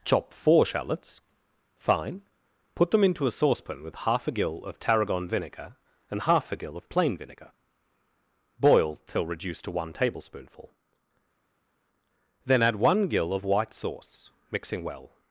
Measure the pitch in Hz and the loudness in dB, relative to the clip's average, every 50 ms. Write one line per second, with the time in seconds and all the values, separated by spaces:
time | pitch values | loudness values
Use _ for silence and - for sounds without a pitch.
0 | _ - 131 104 - _ - - - 151 165 160 110 - - 73 65 90 107 - | _ 2 2 2 2 _ -20 0 4 6 6 6 6 4 0 -6 -4 -4 -6 -6
1 | - - - - _ _ _ _ _ _ _ _ _ _ _ _ - - 98 82 | -6 -14 -16 -16 _ _ _ _ _ _ _ _ _ _ _ _ 0 0 2 2
2 | 78 101 170 196 _ _ _ _ _ _ _ _ _ _ _ - 170 170 - 214 | 0 -6 -8 -10 _ _ _ _ _ _ _ _ _ _ _ 0 2 2 4 4
3 | 202 185 175 - 143 123 - - 151 143 120 - - - 78 67 76 80 - - | 4 2 2 0 -2 -2 0 2 2 2 2 0 -4 -12 -12 -10 -10 -12 -12 -4
4 | - 113 120 127 - - 117 104 92 80 80 85 95 98 - _ - - 113 110 | -2 0 0 0 -2 -4 -2 -2 -2 -2 -4 -6 -10 -12 -12 _ 0 0 2 2
5 | 107 95 95 90 90 87 110 101 87 78 - - 73 92 120 _ _ _ _ _ | 2 0 0 -2 -2 -2 -4 -4 -4 -6 -10 -14 -14 -14 -16 _ _ _ _ _
6 | _ _ 107 104 - 147 170 156 - - - 87 - 78 76 87 _ _ - 180 | _ _ -8 -4 2 2 2 2 2 -2 -8 -8 -8 -10 -10 -12 _ _ -2 0
7 | 175 139 95 78 76 64 - - - - _ _ _ _ _ _ _ _ _ _ | 0 0 -2 -4 -10 -16 -16 -20 -20 -20 _ _ _ _ _ _ _ _ _ _
8 | _ _ _ _ _ _ _ _ _ _ _ - 120 147 135 98 80 78 78 - | _ _ _ _ _ _ _ _ _ _ _ 2 4 6 6 6 4 2 -4 -10
9 | _ - - 107 85 80 85 80 90 92 82 - - - 87 87 82 82 82 - | _ -6 -4 -4 -2 -2 -6 -6 -6 -10 -10 -8 -10 -6 -4 -4 -6 -6 -4 -2
10 | 131 123 85 80 - - - 71 65 - - - - - _ _ _ _ _ _ | -2 -2 -2 -6 -14 -14 -16 -16 -18 -18 -20 -20 -20 -20 _ _ _ _ _ _
11 | _ _ _ _ _ _ _ _ _ _ _ _ _ _ _ _ _ _ _ _ | _ _ _ _ _ _ _ _ _ _ _ _ _ _ _ _ _ _ _ _
12 | _ _ _ _ _ _ _ _ _ 123 131 120 117 117 110 101 107 135 185 214 | _ _ _ _ _ _ _ _ _ 2 4 4 4 4 4 4 2 4 4 2
13 | 208 160 110 92 82 85 95 98 92 98 98 104 110 - - - - 92 71 - | 0 2 2 0 0 0 -2 -2 0 2 2 2 0 -2 -6 -6 -6 -6 -6 -8
14 | - - - - - - _ _ _ _ - 104 - - 110 90 85 85 71 67 | -16 -20 -20 -20 -20 -20 _ _ _ _ -8 -8 -6 -6 -6 -6 -6 -8 -10 -10
15 | 65 - _ _ _ _ | -16 -20 _ _ _ _